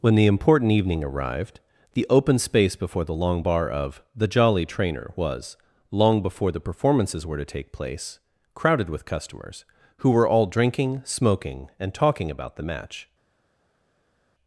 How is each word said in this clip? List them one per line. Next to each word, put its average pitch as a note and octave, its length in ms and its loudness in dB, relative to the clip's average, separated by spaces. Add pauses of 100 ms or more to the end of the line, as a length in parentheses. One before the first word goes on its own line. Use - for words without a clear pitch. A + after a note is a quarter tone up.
"When A2+ 140 6
the G#2+ 100 6
important A2 460 4
evening F#2 320 2
arrived, C#2 560 -6 (340)
the - 160 -2
open C3+ 300 4
space G#2 360 2
before F2 300 -4
the E2 80 -6
long F2 300 -2
bar E2+ 260 0
of" C#2 340 -6 (140)
The G#2+ 140 0
Jolly A2 360 2
Trainer" E2 520 -4
was, C#2 400 -6 (340)
long G#2+ 300 4
before F#2 320 -2
the - 80 -6
performances F#2+ 640 0
were D#2 100 -6
to C#2+ 80 -6
take - 300 -10
place, - 460 -10 (340)
crowded C3 360 0
with D2+ 140 -8
customers, - 600 -12 (320)
who C3 140 2
were A#2 160 4
all A2+ 180 4
drinking, C3 580 -2
smoking, D2 760 -2
and F#2+ 160 -8
talking C#3+ 380 -2
about C2 240 -12
the - 80 -12
match. D2 460 -10 (1400)